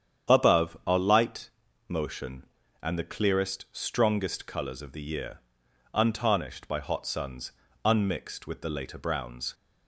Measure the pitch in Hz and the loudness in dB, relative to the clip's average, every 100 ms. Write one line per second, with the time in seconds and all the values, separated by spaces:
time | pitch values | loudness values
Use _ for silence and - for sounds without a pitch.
0 | _ _ - 131 117 85 82 - - 92 | _ _ 4 6 8 6 4 -4 0 2
1 | 95 107 113 - - _ _ _ _ 85 | 6 4 4 -6 -18 _ _ _ _ -2
2 | 76 - 65 65 - _ _ _ 82 85 | -2 -4 -8 -10 -16 _ _ _ -4 -4
3 | 80 - 104 95 95 - - - - - | -4 0 2 2 0 -6 -12 -8 -6 2
4 | 110 107 92 - - 85 69 65 71 76 | 2 2 -2 -6 -8 -6 -6 -8 -10 -8
5 | 73 76 60 - _ _ _ _ _ - | -6 -4 -6 -12 _ _ _ _ _ 0
6 | 113 110 117 98 67 - - 76 71 82 | 0 2 0 0 -2 -12 -6 -6 -2 -4
7 | - - 69 64 - _ _ _ 107 113 | -4 -6 -6 -8 -14 _ _ _ 0 2
8 | 98 80 - - - 78 80 73 67 65 | 2 -2 -6 -12 -10 -8 -6 -6 -8 -6
9 | 82 76 62 60 - - _ _ | -4 -4 -6 -10 -10 -12 _ _